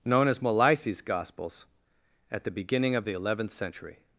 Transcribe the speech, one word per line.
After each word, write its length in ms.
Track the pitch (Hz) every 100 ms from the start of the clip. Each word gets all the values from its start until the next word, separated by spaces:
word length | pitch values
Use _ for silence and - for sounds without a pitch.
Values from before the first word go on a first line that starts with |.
known 240 | 120 127 139
as 120 | 127
Molaise's 600 | 127 110 131 151 113 92
Gospels, 640 | - 92 85 - 85 - - _ _ _ _ _ _
at 120 | 107
the 80 | 110
beginning 440 | 92 92 131 127
of 100 | 123
the 80 | 104
eleventh 380 | 92 98 110 107
century. 480 | - 95 - 85 - _